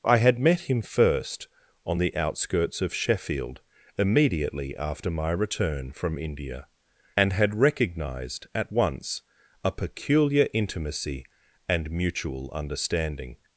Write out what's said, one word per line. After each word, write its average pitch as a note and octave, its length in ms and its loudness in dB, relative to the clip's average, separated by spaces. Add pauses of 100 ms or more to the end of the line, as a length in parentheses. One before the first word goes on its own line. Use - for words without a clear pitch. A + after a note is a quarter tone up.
I A#2+ 140 6
had A#2+ 220 6
met E3 220 4
him B2 200 0
first - 640 2 (380)
on F2 140 0
the F2 180 0
outskirts E2 680 0
of F2+ 120 -2
Sheffield C2+ 680 -2 (360)
immediately F#2+ 800 2
after D2+ 320 -4
my D#2+ 220 -2
return D#2+ 600 -2
from D#2+ 260 -4
India, C2+ 500 -8 (500)
and G2 160 4
had G#2 200 2
recognized E2+ 1000 -2
at G#2+ 180 -4
once G2+ 500 0 (420)
a F#2+ 80 2
peculiar C#3+ 840 2
intimacy D2+ 720 -4 (420)
and D#2+ 220 0
mutual D#2+ 640 -2
understanding. D2 840 -4 (180)